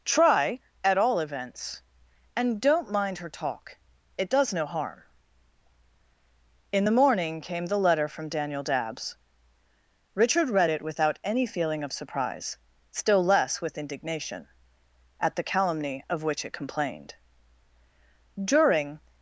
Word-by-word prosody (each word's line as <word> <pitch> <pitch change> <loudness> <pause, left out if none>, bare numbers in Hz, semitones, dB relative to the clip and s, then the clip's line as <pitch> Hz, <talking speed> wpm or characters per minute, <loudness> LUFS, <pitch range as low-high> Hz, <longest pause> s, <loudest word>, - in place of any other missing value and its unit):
'Try, 315 -5 +5 0.2
at 190 0 +4
all 240 +3 +4
events. 140 -6 -7 0.5
And 240 -2 0
don't 300 +8 +3
mind 200 -3 -1
her 170 -1 -9
talk; - - -8 0.4
it 190 -1 -2
does 275 -2 +4
no 165 -5 -1
harm.' 145 - -6 1.7
In 200 +1 +3
the 220 +3 +4
morning 175 - +4
came 175 +1 -5
the 205 - -1
letter 170 -6 +3
from 155 0 -10
Daniel 145 -2 -3
Dabbs. 125 - -3 1.0
Richard 245 - +4
read 190 -7 +4
it 155 -2 -1
without 155 0 0
any 245 +5 +1
feeling 160 -7 -2
of 140 -2 -6
surprise, 60 - -5 0.3
still 200 -4 +3
less 185 -8 +3
with 165 -3 -5
indignation, 150 +2 -6 0.7
at - - 0
the - - -2
calumny 155 -8 -1
of 175 -3 -3
which 155 -2 -1
it - - -10
complained. 140 - -5 1.2
During 195 - +3
170 Hz, 130 wpm, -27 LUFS, 150-205 Hz, 1.7 s, Try